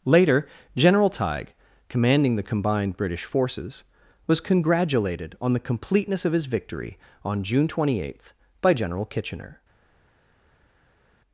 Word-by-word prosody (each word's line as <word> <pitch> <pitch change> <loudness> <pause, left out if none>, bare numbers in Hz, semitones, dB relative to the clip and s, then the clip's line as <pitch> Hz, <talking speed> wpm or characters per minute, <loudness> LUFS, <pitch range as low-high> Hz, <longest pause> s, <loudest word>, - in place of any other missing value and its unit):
Later 150 -1 +6 0.3
General 195 +3 +6
Tighe, - - -4 0.4
commanding 125 +1 +3
the 100 - -3
combined 100 -2 -1
British 90 -5 -4
forces, 130 -2 -3 0.4
was 160 0 +4
congratulated 150 - +1
on 125 0 0
the 125 - +1
completeness 190 - -1
of 175 - +1
his 165 -3 0
victory 115 -7 -6 0.3
on 100 -1 -3
June 135 +10 +2
twenty 150 -6 0
eighth, 70 -9 -9 0.3
by - - +6
General 90 +5 -2
Kitchener. - - -9
125 Hz, 120 wpm, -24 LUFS, 105-165 Hz, 0.4 s, Later